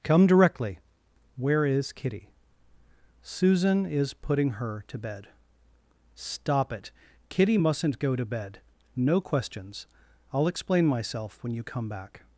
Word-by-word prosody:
"Come 165 Hz, +5 st, +7 dB
directly! 160 Hz, -, +5 dB, 0.6 s
Where 150 Hz, +4 st, +2 dB
is 135 Hz, -1 st, 0 dB
Kitty?" 110 Hz, -6 st, -9 dB, 0.9 s
"Susan 190 Hz, -, +2 dB
is 140 Hz, -5 st, -1 dB
putting 145 Hz, -2 st, 0 dB
her 110 Hz, -2 st, -7 dB
to -, -, -10 dB
bed." 105 Hz, -3 st, -10 dB, 0.9 s
"Stop 135 Hz, -3 st, -2 dB
it! 110 Hz, -, -11 dB, 0.4 s
Kitty 210 Hz, +4 st, +4 dB
mustn't 155 Hz, -, +1 dB
go 135 Hz, -3 st, 0 dB
to 125 Hz, -1 st, -3 dB
bed. 105 Hz, -4 st, -8 dB, 0.4 s
No 145 Hz, +9 st, +2 dB
questions. 110 Hz, -, -5 dB, 0.5 s
I'll 145 Hz, +4 st, +2 dB
explain 175 Hz, -1 st, +1 dB
myself 115 Hz, -5 st, -4 dB
when 120 Hz, -1 st, -5 dB
you 115 Hz, 0 st, -6 dB
come 120 Hz, -3 st, -7 dB
back." 95 Hz, -2 st, -12 dB
135 Hz, 130 wpm, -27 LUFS, 110-160 Hz, 0.9 s, Come